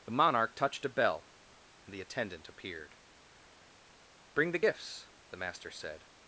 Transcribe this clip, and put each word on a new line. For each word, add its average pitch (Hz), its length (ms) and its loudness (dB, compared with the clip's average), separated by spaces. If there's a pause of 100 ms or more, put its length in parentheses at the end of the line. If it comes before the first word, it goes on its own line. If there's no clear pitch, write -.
The 110 60 -8
monarch 123 440 4
touched - 280 0
a 139 60 -2
bell, 104 380 2 (580)
and 95 80 -14
the 98 80 -8
attendant 92 480 -6
appeared. 82 480 -12 (1400)
"Bring 170 180 2
the 170 140 2
gifts," - 460 0 (220)
the 90 60 -12
master 90 360 -8
said. 78 340 -10 (200)